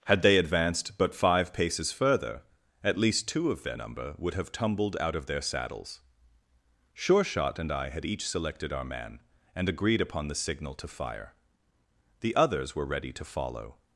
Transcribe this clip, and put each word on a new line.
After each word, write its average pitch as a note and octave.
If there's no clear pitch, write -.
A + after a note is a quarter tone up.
Had G2+
they G2+
advanced E2+
but F#2
five F2+
paces E2
further, F2+
at F#2+
least A2
two D#3+
of -
their A#1+
number A#1
would E2+
have F#2
tumbled G#2
out D#2+
of D2+
their C#2+
saddles. -
Sure G3
shot -
and D#2+
I C2+
had D2
each G#2
selected D#2+
our C2+
man, A#1
and F2+
agreed G2
upon D#2
the D2
signal C#2+
to -
fire. A1+
The A2+
others F#2
were D2
ready C2+
to -
follow. A#1+